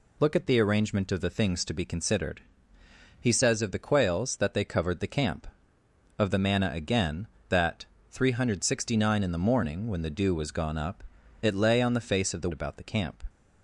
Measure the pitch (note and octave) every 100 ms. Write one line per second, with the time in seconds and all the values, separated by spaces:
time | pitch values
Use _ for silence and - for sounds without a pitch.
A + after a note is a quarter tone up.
0 | _ _ D3+ - - B2 G#2 G#2 G#2+ G2+
1 | F#2+ F#2 F2 - G#2 F2+ - E2 F2 E2+
2 | - G2+ D#2 - - _ _ - - -
3 | - - B2 A2+ B2 A2 G#2+ F2+ - D3
4 | G#2 F2 C3 - G2+ G#2 G2+ G2 E2+ F2+
5 | G2+ - B2 - - _ _ _ _ _
6 | _ - G2+ G2 G2 G2 F#2 D#2 D2+ A#2+
7 | E2 D#2 A2+ _ _ F#2 E2+ - - _
8 | _ - C3 A#2+ B2+ F#2 - C#3 - A2+
9 | G#2+ G#2+ F#2+ E2 G2 B2+ D2+ E2 A#2 F2+
10 | D#2+ D2+ G2 E2 D2+ - D#2 D#2 D2+ -
11 | - - - - A2 G2 A2 A#2+ B2 A#2+
12 | - F#2+ G2 F2 F2 D2+ D2 - - A2+
13 | E2+ - - _ _ _